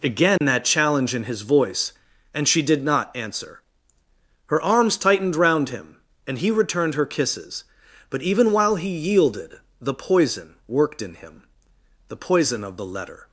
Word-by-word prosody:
Again 165 - +3
that 125 -3 +2
challenge 145 -5 +3
in 120 -3 -4
his 115 -3 -7
voice, 140 +5 +1 0.4
and 145 -1 -2
she 165 - +5
did 150 -1 +1
not 145 -3 0
answer. 110 -5 -8 0.9
Her 155 +1 0
arms 220 +4 +3
tightened 190 -2 +2
round 160 -5 +3
him, 80 -11 -13 0.3
and 130 -1 -6
he 195 - 0
returned 175 -8 0
her 150 0 0
kisses; - - -4 0.5
but 135 - -6
even 215 +5 +3
while 210 0 +3
he 190 +1 -5
yielded, 185 +3 0 0.2
the 135 - -4
poison 130 - 0
worked 140 +5 -1
in 95 -6 -10
him, - - -21 0.7
the - - -12
poison 150 - 0
of 100 -1 -12
the 100 - -9
letter. 95 -1 -12
150 Hz, 160 wpm, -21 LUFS, 125-185 Hz, 0.9 s, she